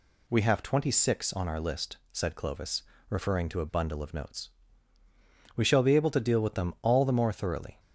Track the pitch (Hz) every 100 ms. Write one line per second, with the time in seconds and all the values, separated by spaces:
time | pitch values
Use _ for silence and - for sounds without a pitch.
0 | _ _ _ 117 110 104 - 135 139 -
1 | - 110 - 95 87 78 80 69 - -
2 | _ - 85 - 78 71 76 - - -
3 | - 98 - 92 82 90 78 85 80 73
4 | 73 80 - - - _ _ _ _ _
5 | _ _ _ _ - - 110 139 127 147
6 | 151 139 117 117 107 101 87 - 113 127
7 | 135 120 117 - 95 76 - - _